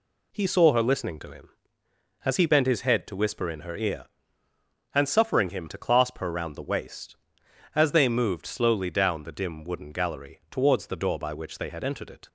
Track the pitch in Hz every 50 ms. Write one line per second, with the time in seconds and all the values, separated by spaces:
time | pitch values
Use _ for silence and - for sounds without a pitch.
0 | _ _ _ _ _ _ _ - 202 180 - 185 170 156 123 120 113 120 135 -
1 | - 98 80 73 - 76 73 73 73 - _ _ _ _ _ _ _ _ _ _
2 | _ _ _ _ _ 135 127 - 175 151 156 143 131 131 127 104 - 127 120 101
3 | - - 98 95 104 104 - - 92 85 80 76 76 85 85 95 113 104 87 67
4 | - _ _ _ _ _ _ _ _ _ _ _ _ _ _ _ _ _ _ 139
5 | 143 - - 214 226 - - 127 101 90 104 95 82 80 - - - - 120 123
6 | 127 - - - 95 87 85 85 85 82 73 80 76 85 101 92 69 - - -
7 | - - - _ _ _ _ _ _ _ _ - - - _ 156 156 147 139 160
8 | 139 123 117 120 120 107 90 82 - - - - 117 117 113 101 92 90 80 98
9 | 98 92 85 78 76 80 76 - 95 87 80 78 78 85 90 82 73 76 76 92
10 | 90 87 78 69 69 69 76 _ _ _ - 131 127 143 135 113 - - 95 82
11 | 98 92 90 85 76 76 76 78 80 - - - 85 78 78 82 98 135 143 -
12 | - - 80 - - -